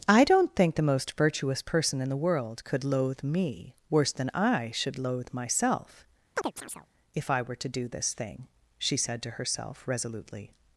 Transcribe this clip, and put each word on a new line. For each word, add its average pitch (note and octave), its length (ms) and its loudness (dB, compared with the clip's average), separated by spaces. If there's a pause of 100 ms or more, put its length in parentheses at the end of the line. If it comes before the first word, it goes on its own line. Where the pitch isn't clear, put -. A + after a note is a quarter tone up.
I G#3+ 140 10
don't F#4+ 320 6
think E3+ 220 4
the D#3+ 60 2
most C#3 300 2
virtuous D3 480 0
person D3 400 -2
in C3 80 -2
the C3+ 80 -2
world C#3 480 -2
could C#3+ 220 -2
loathe C3+ 360 0
me D3+ 540 -2 (140)
worse D3+ 240 4
than C3 200 -2
I F3 360 0
should C3+ 280 -4
loathe B2+ 360 -4
myself, - 720 -2 (1080)
if - 160 -4
I C3 100 2
were A#2+ 160 -6
to - 140 -6
do B2 180 -4
this - 240 -4
thing,' A2+ 360 -10 (280)
she - 220 -2
said A#2 240 -4
to B2 80 -8
herself - 580 -8
resolutely. A2+ 640 -6 (240)